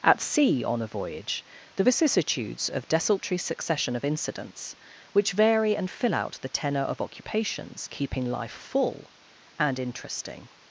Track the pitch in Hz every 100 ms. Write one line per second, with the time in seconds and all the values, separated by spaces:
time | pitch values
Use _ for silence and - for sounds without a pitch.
0 | 185 - - - 277 135 117 120 110 104
1 | 90 78 - - - - - - 214 240
2 | 311 - - - 110 120 - 135 - 160
3 | - 196 - 175 - 165 - 151 - 120
4 | 143 151 - - 104 - - - - -
5 | - 202 196 185 214 220 220 208 185 -
6 | 240 131 - - - - 147 139 - -
7 | - - - 220 220 - - - - -
8 | 139 131 123 120 113 - - 269 220 -
9 | - - - - - - 151 127 123 120
10 | 113 - - - 123 - -